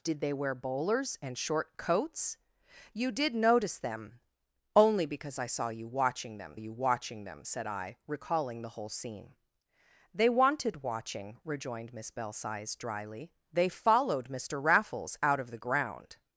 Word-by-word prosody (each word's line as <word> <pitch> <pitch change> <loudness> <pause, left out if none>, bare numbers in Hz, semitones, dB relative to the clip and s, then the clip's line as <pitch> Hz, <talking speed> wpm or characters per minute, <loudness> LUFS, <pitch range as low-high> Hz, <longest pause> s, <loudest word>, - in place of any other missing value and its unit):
"Did 160 -2 -2
they 145 -1 -1
wear 135 -1 -2
bowlers 150 - -1
and 130 -3 -8
short 155 +4 -1
coats?" 220 - 0 0.5
"You 245 +4 -1
did 290 0 +1
notice 225 -4 +5
them!" 110 +1 -8 0.6
"Only 210 -4 +8
because 145 -2 -7
I 125 - -2
saw 115 -1 -1
you 115 0 -9
watching 125 -3 -1
them 95 - -13
you 110 0 -11
watching 120 -3 -1
them," 75 -6 -13
said - - -4
I, - - -6
recalling 150 -5 -2
the 115 -1 -10
whole 105 - -7
scene. 110 -2 -8 0.8
"They 225 +3 +6
wanted 250 - +3
watching," 110 -2 -6
rejoined 130 -6 -6
Miss 110 -1 -8
Belsize 110 -1 -5
dryly. 110 +9 -8 0.2
"They 175 +3 +4
followed 220 - +3
Mister 135 +2 -5
Raffles 170 +7 +4
out 140 -2 +4
of 120 -2 -12
the 115 - -9
ground!" - - -2
135 Hz, 155 wpm, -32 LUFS, 115-170 Hz, 0.8 s, Only